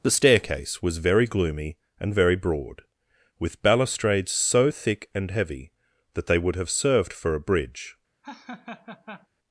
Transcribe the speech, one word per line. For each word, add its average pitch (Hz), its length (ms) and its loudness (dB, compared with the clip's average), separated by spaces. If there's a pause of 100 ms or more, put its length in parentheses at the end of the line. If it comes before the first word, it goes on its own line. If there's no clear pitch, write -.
The 135 80 0
staircase 90 680 2
was 87 160 -2
very 92 300 2
gloomy 78 500 -2 (220)
and 101 160 -4
very 92 200 6
broad, 80 460 -4 (580)
with - 220 -4
balustrades 104 680 2
so 127 400 2
thick - 420 -4
and 98 160 -4
heavy 78 420 -6 (440)
that 87 100 -4
they 87 140 4
would 85 160 0
have 90 160 -6
served 131 420 0
for 82 220 -2
a 76 40 -4
bridge. 73 580 -4 (1500)